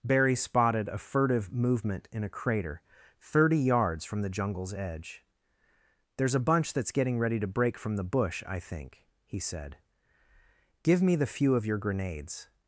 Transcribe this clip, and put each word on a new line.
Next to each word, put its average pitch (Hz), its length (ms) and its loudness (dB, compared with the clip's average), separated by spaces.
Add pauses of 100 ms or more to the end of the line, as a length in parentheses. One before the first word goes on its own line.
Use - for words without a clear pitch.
Barry 131 320 4
spotted 117 520 2
a - 100 -8
furtive 127 540 0
movement 120 600 0
in 110 120 -6
a 101 60 -4
crater 92 520 -4 (380)
thirty 156 380 4
yards 120 480 2
from 104 160 -4
the 98 80 -2
jungle's 95 440 -4
edge. 87 500 -8 (920)
"There's 131 180 2
a 139 40 4
bunch 160 340 2
that's 127 180 -4
getting 127 280 0
ready 117 200 0
to 101 80 -2
break 120 300 0
from 110 180 -4
the 98 80 -2
bush, 95 440 -2
I 92 120 -6
think," 73 460 -12 (200)
he 98 140 -10
said. 76 380 -10 (1040)
"Give 175 200 4
me 185 120 6
the 147 120 2
few 135 280 2
of 110 100 0
your 107 120 0
grenades." 95 720 -4 (180)